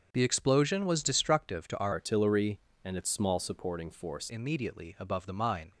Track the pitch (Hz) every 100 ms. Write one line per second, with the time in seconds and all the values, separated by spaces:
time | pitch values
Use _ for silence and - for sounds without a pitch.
0 | _ 123 123 - 139 135 143 196 196 165
1 | - 120 - 156 - 87 - - 101 98
2 | - 107 104 104 104 104 _ _ 95 92
3 | - - 98 90 - 95 92 85 82 -
4 | 85 73 - 113 127 156 107 - 85 -
5 | 95 95 - 95 117 90 80 _